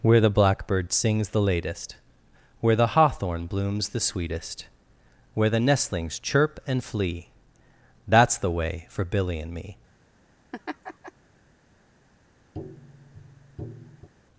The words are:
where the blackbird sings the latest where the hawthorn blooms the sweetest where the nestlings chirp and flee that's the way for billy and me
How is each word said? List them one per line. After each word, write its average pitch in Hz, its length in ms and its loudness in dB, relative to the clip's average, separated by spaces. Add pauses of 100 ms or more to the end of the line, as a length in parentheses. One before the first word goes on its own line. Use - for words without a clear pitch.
where 113 200 6
the 107 100 4
blackbird 95 640 2
sings 107 360 0
the 107 120 0
latest 87 540 -2 (640)
where 113 160 4
the 117 120 4
hawthorn 98 580 2
blooms 101 440 -2
the - 100 -6
sweetest - 680 -6 (680)
where 110 140 4
the 113 100 2
nestlings 117 580 0
chirp - 480 0
and 127 180 -2
flee 87 440 -4 (800)
that's 113 320 4
the 95 100 -2
way 82 400 -4
for - 160 -4
billy 90 320 -2
and 80 160 -10
me 87 240 -12 (4000)